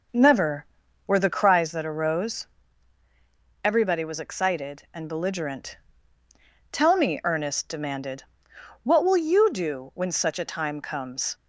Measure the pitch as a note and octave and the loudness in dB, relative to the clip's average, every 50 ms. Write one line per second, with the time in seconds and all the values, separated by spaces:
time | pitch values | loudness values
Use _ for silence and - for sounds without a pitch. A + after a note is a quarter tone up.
0 | _ _ - A#3+ B3+ D4 C#4 G3+ E3+ D3+ D3 D3 - _ _ _ _ _ _ _ | _ _ 2 6 8 8 8 6 2 0 -2 -6 -10 _ _ _ _ _ _ _
1 | _ - G3 G3 F3+ F#3 - - - G3 F#3 F3 E3 D#3 D#3+ E3 D#3 D#3+ D3+ D#3 | _ 0 2 2 2 0 0 4 4 6 6 6 4 0 -4 -6 -6 -4 -4 -2
2 | D#3+ D#3 D#3+ E3+ G3+ A#3 - - - _ _ _ _ _ _ _ _ _ _ _ | 0 0 0 0 -2 -4 -6 -10 -12 _ _ _ _ _ _ _ _ _ _ _
3 | _ _ _ _ _ _ _ _ _ _ _ _ - G#3 G#3 A#3 A3 F#3 F3 E3 | _ _ _ _ _ _ _ _ _ _ _ _ -2 0 2 2 2 2 0 -2
4 | D#3+ D#3 D#3 D3+ C#3+ - - - F#3 F#3+ F3+ D3+ C#3 C#3+ C#3+ - - _ - E3+ | -2 -6 -6 -8 -10 -10 -4 0 0 0 0 -2 -6 -10 -12 -14 -20 _ -12 -10
5 | D#3+ D3+ D#3+ D#3+ F3 F#3+ F#3+ F#3 D#3+ C#3+ C#3 C3 - - - - _ _ _ _ | -8 -6 -4 -4 -2 -2 -2 -4 -4 -6 -6 -8 -12 -16 -18 -18 _ _ _ _
6 | _ _ _ _ _ _ _ _ _ _ _ _ _ _ - - D4 D#4+ F#4 F#4+ | _ _ _ _ _ _ _ _ _ _ _ _ _ _ -2 2 4 4 4 4
7 | D4 F#3+ D3+ - - F3 E3 D#3 D3 C#3+ C#3 - - _ E3 D3+ D3 C#3+ C#3 C3+ | 2 0 0 -2 -2 -2 -2 -2 -2 -4 -4 -6 -8 _ -8 -6 -4 -4 -6 -6
8 | C3+ C3+ C3 C#3 - _ _ _ _ _ - - - - - _ _ A#3+ E4+ D#4 | -6 -8 -10 -12 -16 _ _ _ _ _ -20 -20 -20 -20 -20 _ _ 2 2 4
9 | E4+ F#4 F#4+ F4 D#4+ D#4 E4+ G4+ A4 G#4+ D4 F#3+ F3 D#3 C#3+ C3 C3 C3+ _ E3+ | 4 4 2 2 2 2 4 4 4 4 2 0 -2 -2 -4 -6 -10 -14 _ -4
10 | F3+ F#3 E3 - - E3 - - E3+ - - F3 D#3 D3 D3 D3 - - D#3+ C#3+ | -4 -2 -2 0 -2 -2 -2 -2 -8 -6 -4 -4 -4 -4 -4 -6 -8 -6 -6 -6
11 | C3 B2+ B2+ C3+ - - - _ _ | -6 -8 -8 -6 -6 -6 -8 _ _